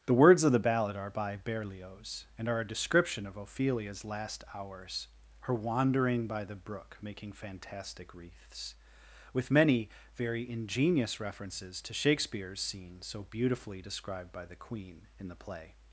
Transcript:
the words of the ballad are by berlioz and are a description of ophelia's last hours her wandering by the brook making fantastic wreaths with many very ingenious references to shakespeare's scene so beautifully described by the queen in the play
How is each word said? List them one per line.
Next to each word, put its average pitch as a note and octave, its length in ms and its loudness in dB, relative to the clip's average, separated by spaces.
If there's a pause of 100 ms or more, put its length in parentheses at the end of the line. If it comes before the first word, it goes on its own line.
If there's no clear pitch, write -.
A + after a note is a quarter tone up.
the B2+ 80 8
words D#3 280 12
of D3+ 80 8
the A#2+ 80 6
ballad A2+ 360 2
are G2 160 -6
by G2+ 240 -4
berlioz G2+ 880 -8 (100)
and A2+ 140 -4
are A#2 100 0
a A2 80 -4
description A2+ 600 0
of G2 100 -12
ophelia's G#2 680 -2
last G#2+ 400 -6 (120)
hours F#2+ 540 -10 (320)
her C3 120 -2
wandering B2 720 2
by G#2+ 180 -4
the G2+ 120 -10
brook - 480 -12
making G#2 300 -10
fantastic F#2+ 840 -12
wreaths - 580 -14 (580)
with B2+ 200 -2
many C3 380 6 (260)
very A#2 340 -2
ingenious A#2+ 680 0
references G2 640 -10
to - 100 -10
shakespeare's G2 680 -2
scene F2+ 420 -10
so G2+ 260 -10
beautifully A2+ 540 -2
described F#2 500 -8
by F2+ 140 -10
the F2 100 -14
queen F#2 540 -12 (100)
in G2 80 -10
the F2 80 -8
play E2+ 380 -12 (200)